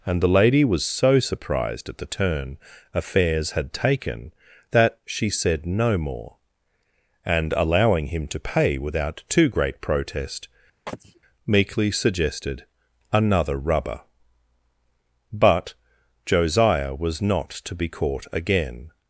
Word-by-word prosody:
And 90 -2 -1
the 90 - +4
lady 115 +10 +6
was 140 - +1
so 130 +1 +4
surprised - - -4
at - - -12
the - - -8
turn 70 -8 -3 0.4
affairs 80 -4 0
had - - -5
taken 135 +2 -2 0.4
that 115 -1 +5
she 110 -3 -2
said 80 -4 0
no 105 +4 +1
more, 70 -6 -7 0.9
and, 80 -2 0
allowing 85 -1 +3
him 80 -4 -5
to - - -6
pay 70 - +1
without 75 +2 -5
too - - +5
great - - -2
protest, 70 -1 -4 1.0
meekly 105 +1 +2
suggested 70 -8 -2 0.5
another 100 -10 +2
rubber. 80 +3 -2 1.3
But - - +3 0.5
Josiah 80 -5 +3
was 80 +2 -4
not 100 -1 -1
to - - -9
be 85 -1 -4
caught 70 - -4
again. 80 -5 -2
85 Hz, 120 wpm, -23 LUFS, 75-105 Hz, 1.3 s, lady